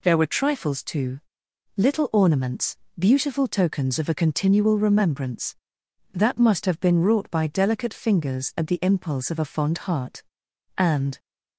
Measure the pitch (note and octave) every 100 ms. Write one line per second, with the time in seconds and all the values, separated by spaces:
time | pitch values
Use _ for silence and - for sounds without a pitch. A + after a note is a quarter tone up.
0 | F3 E3 D#3+ - C#4+ C#4+ D3+ C#3 - D3
1 | B2+ C3 _ _ _ _ _ - A3+ C#4+
2 | D4+ G#3+ F#3 C#3+ B2+ B2 - - - -
3 | F#3 C4+ D4 C4 C4 - E3+ - C3 B2+
4 | D#3 D#3+ D#3+ - G3 G3+ G#3+ G#3+ G#3 G3+
5 | F#3+ C#3 C3 A#2 - - _ _ _ _
6 | _ F3 A3 - A#3 G3 - E3 F3+ F3
7 | F#3 A3 - E3 D#3 F#3+ G3 A3 A#3+ -
8 | A#3 G3 D3 C3 C3 - D#3+ F3 F#3 G3
9 | E3 C3+ - D#3+ D#3 - D3 E3+ - D#3
10 | B2+ - _ _ _ _ _ - F3+ D3
11 | C#3 C3 _ _ _